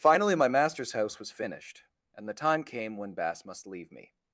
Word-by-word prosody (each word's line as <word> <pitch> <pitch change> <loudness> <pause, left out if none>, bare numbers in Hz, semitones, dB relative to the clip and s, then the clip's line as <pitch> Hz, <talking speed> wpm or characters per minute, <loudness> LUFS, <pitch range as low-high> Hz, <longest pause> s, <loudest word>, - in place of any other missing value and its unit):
Finally 180 +6 +7
my 170 - +5
master's 135 -1 +2
house 105 -3 -2
was - - -10
finished, - - -10 0.3
and 105 0 -15
the 105 - -6
time 155 +1 +2
came 110 -5 -8
when 100 -1 -9
Bass 85 -1 -4
must 95 0 -14
leave 90 -3 -14
me. - - -22
115 Hz, 210 wpm, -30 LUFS, 100-155 Hz, 0.3 s, Finally